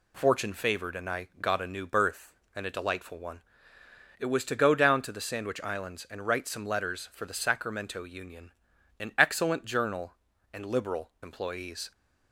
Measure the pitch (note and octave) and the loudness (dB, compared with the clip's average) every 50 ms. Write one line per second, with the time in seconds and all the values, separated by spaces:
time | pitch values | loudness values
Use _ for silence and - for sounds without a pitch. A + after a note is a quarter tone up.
0 | _ _ _ - - C3+ B2+ - - G#2+ F#2+ - - A#2 G#2 F#2+ F2+ F2 F2+ F2+ | _ _ _ 4 6 6 6 6 2 -6 -4 0 0 2 2 2 -2 -6 -6 -6
1 | F2+ F#2 F2+ F2+ F2+ _ _ - - G2+ F#2+ F#2 F#2 F2+ F#2 G2 F#2+ F2 - G#2 | -6 -4 -6 -6 -6 _ _ -4 0 0 2 2 0 -4 -4 -6 -6 2 4 4
2 | G2+ F2+ - - - - _ _ _ _ _ G2+ F#2+ F#2+ - F#2+ F2 G2+ F#2 F#2 | 4 4 2 -4 -20 -20 _ _ _ _ _ -8 -6 -6 -6 -2 0 0 -2 -2
3 | - - F2+ E2+ F2 E2+ E2+ E2+ _ _ _ _ _ - - - - - - - | -4 -12 -12 -10 -8 -10 -10 -10 _ _ _ _ _ -20 -20 -20 -20 -20 -20 -20
4 | - - - _ B2+ B2+ C3 B2+ - - C3+ A2+ C#3+ D3 D3+ C#3 C#3+ C#3 C3+ C3+ | -20 -20 -8 _ -2 2 2 0 0 0 2 6 6 6 8 8 8 6 6 4
5 | B2+ - G2+ G#2 - - B2 A#2 G#2+ G2+ F#2+ - - G2+ G2+ G2 F#2+ F#2 F2+ F2 | 2 -6 -8 -8 -6 -4 -4 -4 -4 -4 -6 -6 -6 -4 -4 -4 -6 -8 -10 -12
6 | - _ G#2+ G2+ G2+ A2 A#2 - - - - A2+ G#2 G#2 G#2 G#2 G2 F2+ F2+ - | -14 _ -12 -6 0 0 0 0 0 -6 -8 -6 -4 -2 -2 0 0 -2 -4 -6
7 | - - - - A2 F#2+ - - - A#2+ A2+ - - A#2+ G#2+ G#2+ G2+ G2 - F#2 | -10 -14 -10 -10 -10 -8 -6 -2 0 0 0 0 -2 -6 -4 -4 -6 -6 -8 -8
8 | F2+ F2+ F2 F#2 F#2 F2+ E2+ E2+ E2+ - _ _ _ _ _ _ _ _ _ _ | -8 -8 -10 -12 -12 -12 -14 -16 -16 -18 _ _ _ _ _ _ _ _ _ _
9 | G#2+ G#2+ - - D3 - - - F3 E3 E3 - - A2 A#2+ B2 A#2 A2 G2 F2+ | -10 -4 6 4 6 6 6 0 2 2 2 -2 -2 0 0 2 2 2 0 -4
10 | F2 E2+ - _ _ _ _ _ _ _ - G2+ G2+ G2+ A#2 B2+ G#2 G2 F2+ D#2+ | -6 -8 -12 _ _ _ _ _ _ _ -12 -10 -6 0 0 0 2 2 -2 -2
11 | D#2+ _ _ _ - F2 - - G2 F2 F2 F2+ F#2 F2 E2+ - - - _ _ | -2 _ _ _ -16 -14 -8 -6 -4 -4 -4 -6 -8 -8 -8 -10 -10 -12 _ _
12 | _ _ _ _ _ _ | _ _ _ _ _ _